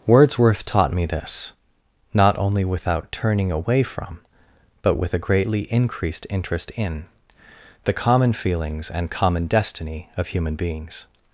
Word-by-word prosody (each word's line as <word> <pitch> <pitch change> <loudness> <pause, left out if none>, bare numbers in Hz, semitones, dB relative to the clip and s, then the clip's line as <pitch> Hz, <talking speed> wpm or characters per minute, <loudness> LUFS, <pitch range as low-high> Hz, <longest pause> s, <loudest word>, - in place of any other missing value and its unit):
Wordsworth 120 -3 +6
taught - - +2
me 90 -1 0
this, 80 - 0 0.6
not 100 -1 +5
only 100 0 0
without 90 -2 -3
turning 100 -4 0
away 115 +12 +1
from, - - -10 0.6
but - - +3
with 90 0 -4
a 90 - +1
greatly 95 +4 0
increased 115 -9 -1
interest 90 -3 -2
in, 85 -9 -5 0.8
the - - +2
common 125 0 +3
feelings 80 -6 -3
and 85 0 -4
common 85 -3 0
destiny 85 -5 -1
of 90 -1 -3
human 80 -4 -3
beings. 80 -1 -6
90 Hz, 140 wpm, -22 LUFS, 85-110 Hz, 0.8 s, Wordsworth